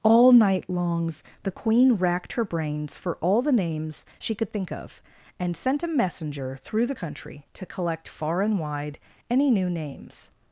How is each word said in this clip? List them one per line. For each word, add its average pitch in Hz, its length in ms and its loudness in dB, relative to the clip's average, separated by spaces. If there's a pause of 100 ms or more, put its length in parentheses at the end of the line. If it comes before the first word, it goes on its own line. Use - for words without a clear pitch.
All 233 280 8
night 208 360 6
longs 170 560 -2 (200)
the 190 80 -4
Queen 240 420 4
racked 180 400 -2
her 233 120 0
brains 151 520 -4
for - 200 -4
all 196 240 2
the 277 100 0
names 160 540 -2 (120)
she - 160 -6
could - 200 -4
think 190 180 -6
of, - 300 -10 (360)
and 175 200 -4
sent 277 260 -2
a 330 40 -4
messenger 151 720 -4
through 226 240 0
the 262 100 -4
country 147 500 -10 (100)
to - 120 -10
collect 170 420 -6
far 165 340 -2
and 208 180 0
wide 147 400 -6 (300)
any 277 200 2
new 185 200 2
names. - 600 -8 (220)